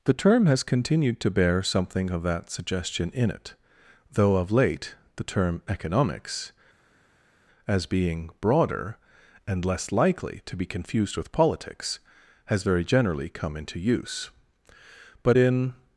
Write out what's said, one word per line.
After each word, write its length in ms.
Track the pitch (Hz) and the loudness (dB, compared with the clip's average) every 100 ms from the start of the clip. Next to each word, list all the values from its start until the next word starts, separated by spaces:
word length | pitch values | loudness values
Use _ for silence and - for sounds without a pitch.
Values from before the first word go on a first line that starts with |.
The 80 | - | 2
term 320 | 131 190 247 185 | 4 4 6 6
has 160 | 131 | 4
continued 560 | - 127 123 160 135 113 | 2 0 2 2 2 0
to 100 | 104 | 0
bear 320 | 98 90 90 | 2 2 2
something 480 | 92 98 90 95 92 | 0 -2 0 -2 -2
of 140 | 87 | -2
that 260 | 87 85 - | -2 -4 -6
suggestion 600 | - 87 92 - - 87 | -10 -6 -6 -4 -6 -4
in 180 | 131 113 | 0 -2
it, 260 | - - - _ _ - - _ | -2 -14 -20 _ _ -20 -20 _
though 240 | - 101 95 | 2 4 4
of 140 | 90 | 2
late 460 | 113 113 76 - - _ - | 2 2 -2 -10 -16 _ -10
the 80 | |
term 380 | - - 90 85 - | -4 0 0 -2 -6
"economics," 840 | 82 - 101 120 60 - - - _ _ _ _ _ _ _ _ _ _ _ - | -6 -2 0 0 -4 -10 -12 -12 _ _ _ _ _ _ _ _ _ _ _ -2
as 200 | 98 - | -2 0
being 420 | 95 90 82 82 - | 0 0 -2 -10 -4
broader 580 | 98 151 131 50 90 - _ _ _ - - | 2 2 2 -2 -8 -12 _ _ _ -14 -6
and 180 | 92 | -2
less 260 | 90 92 - | 0 -2 -2
likely 520 | 101 175 180 - - | 2 2 0 -8 -12
to 100 | - | -12
be 120 | 92 90 | -8 -6
confused 500 | - - 117 101 - | -6 -4 -2 -2 -4
with 140 | - | -6
politics, 680 | - 160 85 - - - - _ _ _ _ | 0 0 0 -10 -12 -10 -10 _ _ _ _
has 180 | - 104 | -2 0
very 220 | 98 90 | 2 0
generally 460 | 85 127 110 73 69 | 2 2 2 -2 -6
come 280 | - 78 76 | -8 -8 -8
into 220 | 73 87 | -10 -4
use. 520 | 101 120 - - - _ _ _ _ - - - - _ | 0 0 -2 -10 -12 _ _ _ _ -20 -20 -20 -20 _
But 160 | 123 120 | 4 6
in 380 | 127 127 131 123 _ | 6 4 0 -6 _